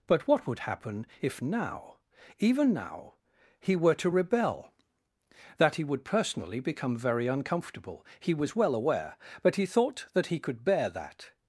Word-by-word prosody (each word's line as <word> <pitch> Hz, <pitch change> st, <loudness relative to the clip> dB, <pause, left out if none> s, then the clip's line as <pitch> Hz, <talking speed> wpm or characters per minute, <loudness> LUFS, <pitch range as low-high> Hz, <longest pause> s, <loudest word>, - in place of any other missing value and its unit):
But -, -, +3 dB
what 290 Hz, -, +4 dB
would 125 Hz, -, -4 dB
happen 110 Hz, +1 st, -6 dB
if -, -, -3 dB
now, -, -, -4 dB, 0.4 s
even 255 Hz, +5 st, +4 dB
now, -, -, -8 dB, 0.5 s
he 190 Hz, -1 st, +2 dB
were 165 Hz, -2 st, +5 dB
to 180 Hz, -, +1 dB
rebel? 185 Hz, +6 st, +1 dB, 0.9 s
That 155 Hz, -2 st, +5 dB
he 160 Hz, -, -2 dB
would 140 Hz, -2 st, -3 dB
personally 195 Hz, -, -1 dB
become 130 Hz, -5 st, -3 dB
very 120 Hz, 0 st, 0 dB
uncomfortable, 140 Hz, +7 st, -4 dB, 0.2 s
he 170 Hz, -, 0 dB
was 150 Hz, +8 st, -3 dB
well 235 Hz, -, +4 dB
aware, -, -, -1 dB, 0.3 s
but 180 Hz, +1 st, +5 dB
he 195 Hz, -1 st, +1 dB
thought 235 Hz, -, +1 dB
that 180 Hz, -1 st, +2 dB
he 170 Hz, -2 st, -2 dB
could 120 Hz, -5 st, -7 dB
bear 195 Hz, -, +3 dB
that. -, -, -12 dB
170 Hz, 160 wpm, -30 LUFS, 135-195 Hz, 0.9 s, were